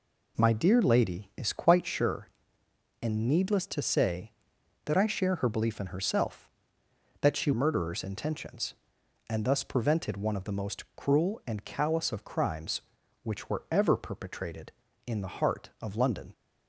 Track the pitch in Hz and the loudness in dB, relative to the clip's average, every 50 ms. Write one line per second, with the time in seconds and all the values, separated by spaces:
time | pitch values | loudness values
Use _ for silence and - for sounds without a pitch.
0 | _ _ _ _ _ _ _ - 113 113 113 110 160 185 226 247 208 139 117 123 | _ _ _ _ _ _ _ 2 4 4 4 4 4 4 4 4 6 6 6 6
1 | 113 95 87 90 107 - _ - - - - - - - 180 180 - - - - | 4 2 -2 -6 -8 -12 _ -6 -6 -6 -6 2 6 6 6 6 4 -4 -2 0
2 | 127 104 80 - - _ _ _ _ _ _ _ _ _ _ _ _ _ _ _ | 0 0 0 -4 -8 _ _ _ _ _ _ _ _ _ _ _ _ _ _ _
3 | - 113 110 107 113 120 147 175 190 190 208 190 - - - 151 - - - 151 | -4 -2 -2 0 0 2 2 2 2 2 0 -2 -2 -2 -6 -4 -2 0 2 2
4 | 123 95 87 87 98 - _ _ _ _ _ _ _ _ _ _ _ - 151 180 | 2 2 0 -2 -8 -12 _ _ _ _ _ _ _ _ _ _ _ 0 2 2
5 | 214 214 - - 190 185 185 - - 120 104 110 110 117 - - 101 92 90 92 | 2 0 0 0 0 0 0 2 0 0 2 2 0 0 -2 -4 -8 -6 -6 -4
6 | - - - 208 - - - - - _ _ _ _ _ _ _ _ _ _ _ | -4 0 0 0 0 -2 -4 -14 -20 _ _ _ _ _ _ _ _ _ _ _
7 | _ _ _ _ - 143 139 - - 151 135 113 135 156 151 104 85 82 87 - | _ _ _ _ 2 2 2 2 0 0 2 2 2 2 2 0 0 0 -2 -4
8 | - 95 95 - - 156 156 - - - - - - - - _ _ _ _ _ | -4 -6 -6 -4 -4 -4 -4 -4 -8 -14 -8 -8 -8 -8 -8 _ _ _ _ _
9 | _ _ _ _ _ - 113 110 107 127 139 - - - - 131 110 143 156 165 | _ _ _ _ _ -4 -2 0 2 2 2 0 0 0 0 2 2 4 2 2
10 | - - 98 98 101 107 104 98 95 - 98 101 98 101 - - - _ _ - | 0 -4 -4 -2 -2 -2 -2 -2 -4 -4 -4 -4 -4 -4 -6 -8 -10 _ _ -4
11 | - - 139 151 170 190 214 - _ - 110 104 _ - - - 147 156 160 160 | 2 4 4 4 4 2 -2 -6 _ -6 -6 -6 _ -8 -2 -2 0 0 0 0
12 | - - - 101 _ - - - 147 101 80 80 85 82 - - _ _ _ _ | -2 -4 -6 -6 _ -6 -2 -2 -2 -2 -2 -6 -6 -6 -6 -6 _ _ _ _
13 | _ _ _ _ _ 113 104 - - - 107 - - _ 160 185 208 196 123 - | _ _ _ _ _ -6 -6 -6 -4 -6 -6 -6 -4 _ 0 2 4 4 2 2
14 | - - 101 _ - 95 - - 95 85 80 82 80 - _ _ _ _ _ _ | 0 -10 -8 _ -8 -12 -8 -8 -8 -8 -8 -10 -14 -16 _ _ _ _ _ _
15 | _ - 113 104 95 92 - - 156 139 - - - - _ _ 120 107 98 110 | _ -6 -4 -4 -4 -6 -4 0 0 0 0 -2 -10 -20 _ _ -10 -6 0 0
16 | 123 135 104 - 69 85 - _ _ _ _ _ _ | 0 2 0 -4 -8 -14 -18 _ _ _ _ _ _